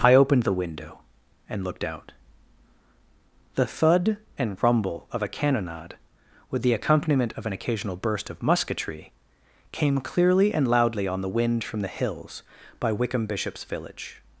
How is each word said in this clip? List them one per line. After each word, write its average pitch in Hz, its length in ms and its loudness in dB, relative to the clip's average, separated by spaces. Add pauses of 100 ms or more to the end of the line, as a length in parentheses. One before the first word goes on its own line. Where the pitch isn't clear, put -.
I 127 120 8
opened 135 280 6
the 107 100 2
window 82 480 -6 (460)
and 104 160 -4
looked 92 200 -6
out. 80 300 -8 (1400)
The 127 140 0
'thud' 180 500 2 (180)
and 107 280 -2
rumble 104 480 2
of 113 100 -2
a 104 60 -2
cannonade, 90 680 -4 (560)
with 123 140 -2
the 123 100 4
accompaniment 139 640 2
of 110 80 -10
an 104 80 -2
occasional 101 420 -4
burst 107 360 -4
of 87 100 -10
musketry, - 720 -2 (580)
came 139 300 0
clearly 185 520 2
and 139 140 2
loudly 117 400 2
on 92 140 -2
the 95 80 -2
wind 117 340 0
from - 180 -4
the 98 60 -2
hills 82 540 -6 (380)
by 117 120 0
Wickham 113 360 -2
Bishops 101 360 -6
village. - 600 -10 (160)